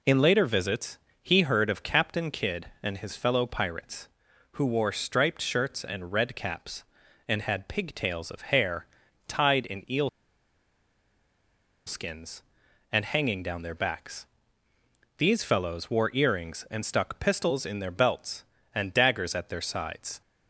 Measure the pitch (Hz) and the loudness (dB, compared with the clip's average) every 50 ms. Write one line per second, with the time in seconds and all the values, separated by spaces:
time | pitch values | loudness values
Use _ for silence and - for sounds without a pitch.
0 | _ 135 135 135 135 160 196 220 185 120 110 95 90 98 104 - - - - - | _ 6 6 8 8 6 6 6 4 4 4 2 2 2 0 -2 -4 -12 -12 -18
1 | _ _ _ _ _ - 175 190 175 131 127 107 107 104 98 - - - - 151 | _ _ _ _ _ 4 4 4 6 4 4 2 2 2 0 -4 -4 2 2 2
2 | 160 - - 170 165 156 - - - 98 87 87 85 - - _ - - 98 98 | 2 2 -4 -4 -4 -4 -6 -4 -4 -4 -4 -6 -8 -12 -18 _ -6 -6 -6 -6
3 | - 101 - - - 123 127 123 123 117 - - 104 87 82 - - - - - | -8 -10 -10 -2 0 0 2 2 0 -2 -2 -2 -2 -2 -2 -8 -12 -12 -16 -16
4 | - _ _ _ _ _ _ _ _ _ _ - 143 127 117 113 110 101 95 - | -16 _ _ _ _ _ _ _ _ _ _ -2 0 2 2 2 2 0 0 -4
5 | - - - 127 139 165 - - - - - 123 127 139 - - - - 98 98 | -8 0 2 2 2 2 0 -4 -6 -2 0 0 -2 -2 -4 -8 -8 -8 -8 -8
6 | 90 87 98 107 120 123 127 - - 95 82 - _ - - - - _ _ _ | -8 -2 0 0 0 0 -2 -6 -6 -6 -6 -6 _ -12 -14 -14 -14 _ _ _
7 | _ _ _ _ _ - 110 104 - - 101 95 95 - - 208 190 160 - - | _ _ _ _ _ -4 -4 -2 0 -2 -2 -2 -4 -6 -6 -6 -6 -6 -6 -4
8 | - 95 87 82 80 - - - - - - 135 107 90 87 82 - _ _ _ | -2 -2 -2 -4 -6 -10 -12 -14 -2 2 2 2 4 2 -2 -6 -8 _ _ _
9 | _ _ _ _ _ - - - 147 143 139 135 117 - 98 98 - - 127 139 | _ _ _ _ _ -6 -2 2 4 4 4 2 0 -4 -10 -10 -6 -4 -2 -2
10 | 147 131 _ _ _ _ _ _ _ _ _ _ _ _ _ _ _ _ _ _ | -2 -2 _ _ _ _ _ _ _ _ _ _ _ _ _ _ _ _ _ _
11 | _ _ _ _ _ _ _ _ _ _ _ _ _ _ _ _ _ - - - | _ _ _ _ _ _ _ _ _ _ _ _ _ _ _ _ _ -12 -10 -8
12 | - 85 80 80 80 - - - _ _ _ _ _ _ _ _ _ _ - 107 | -8 -8 -8 -10 -12 -14 -16 -18 _ _ _ _ _ _ _ _ _ _ 0 0
13 | 104 - - 151 151 127 104 92 87 90 87 87 85 85 82 - 98 92 80 - | 0 2 0 2 2 2 0 -2 -4 -4 -6 -4 -6 -8 -4 -2 -2 -2 -2 -6
14 | _ - - - - _ _ _ _ _ _ _ _ _ _ _ _ _ _ _ | _ -14 -14 -14 -16 _ _ _ _ _ _ _ _ _ _ _ _ _ _ _
15 | _ _ _ - 147 185 233 220 - - 117 98 90 85 85 85 - - 120 113 | _ _ _ 0 2 2 2 2 2 2 2 2 2 -2 -4 -6 -4 0 2 2
16 | 110 110 - 131 147 131 104 87 85 82 82 - - - 110 110 104 - - 110 | 2 2 2 2 2 2 2 0 -4 -8 -10 -12 -12 -8 -8 -6 -6 0 0 0
17 | 92 - - _ - 196 196 - - 175 147 135 - 117 104 101 95 92 87 95 | 0 0 -6 _ 2 2 2 2 0 0 0 0 -2 -4 -4 -4 -4 -6 2 2
18 | 127 120 104 - - - - - - _ _ _ _ _ _ 110 101 95 - 120 | 2 2 2 -2 -8 -14 -14 -14 -16 _ _ _ _ _ _ -4 -4 0 4 4
19 | 123 131 120 107 92 87 - 90 87 _ 92 85 - - - 95 82 80 - - | 4 4 4 2 -4 -2 -4 -4 -4 _ -8 -6 -6 -4 -4 -4 -4 -4 -8 -10
20 | - - - - _ _ _ _ _ | -12 -14 -14 -14 _ _ _ _ _